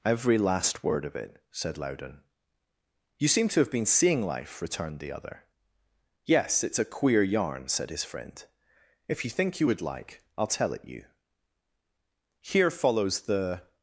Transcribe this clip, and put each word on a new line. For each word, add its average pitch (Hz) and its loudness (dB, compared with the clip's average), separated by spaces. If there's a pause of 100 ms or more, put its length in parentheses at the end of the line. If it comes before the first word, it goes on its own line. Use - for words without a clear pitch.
"Every 117 4
last 92 2
word 76 0
of 71 -10
it," 52 -10
said 78 -6
Loudon. 69 -10 (960)
"You 147 2
seem 220 2
to - 4
have 139 4
been 117 -2
seeing 156 4
life," 69 -6
returned 80 -6
the 73 -8
other. - -12 (840)
"Yes, - 2
it's - -4
a 113 2
queer 120 4
yarn," 90 0
said - -4
his 76 -6
friend; - -12 (640)
"if - -4
you 120 -4
think 185 -2
you 156 4
would 110 2
like, 67 -8 (140)
I'll 107 0
tell 98 0
it - -12
you." 60 -14 (1300)
Here 180 2
follows 110 2
the 92 -2 (140)